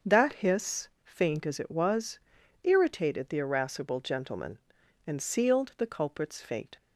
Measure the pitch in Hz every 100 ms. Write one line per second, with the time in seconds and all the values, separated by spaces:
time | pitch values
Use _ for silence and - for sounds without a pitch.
0 | 190 208 277 - 190 196 - - - _
1 | _ - 175 156 156 143 - 160 180 220
2 | 220 - _ _ _ _ 349 381 359 -
3 | 156 - 135 151 139 139 131 - 139 131
4 | - 131 131 101 67 107 _ _ _ _
5 | - 143 - - 247 254 269 - 226 -
6 | 147 - 156 - - 113 - - _